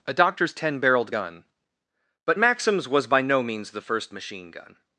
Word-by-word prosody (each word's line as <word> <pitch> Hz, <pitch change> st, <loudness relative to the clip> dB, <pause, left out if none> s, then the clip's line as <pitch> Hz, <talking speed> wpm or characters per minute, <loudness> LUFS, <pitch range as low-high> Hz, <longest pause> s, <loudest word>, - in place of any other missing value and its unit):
A -, -, -5 dB
DOCTOR'S 175 Hz, -2 st, +2 dB
TEN 155 Hz, -3 st, -4 dB
BARRELED 125 Hz, -5 st, +2 dB
GUN 85 Hz, -3 st, -7 dB, 0.8 s
But 165 Hz, +5 st, +2 dB
Maxim's 220 Hz, -, +2 dB
was 145 Hz, 0 st, +1 dB
by 135 Hz, -1 st, +4 dB
no 135 Hz, -1 st, +1 dB
means 110 Hz, -3 st, -8 dB
the 105 Hz, 0 st, -10 dB
first 110 Hz, +1 st, -5 dB
machine 90 Hz, -4 st, -13 dB
gun. -, -, -19 dB
135 Hz, 180 wpm, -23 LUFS, 110-170 Hz, 0.8 s, by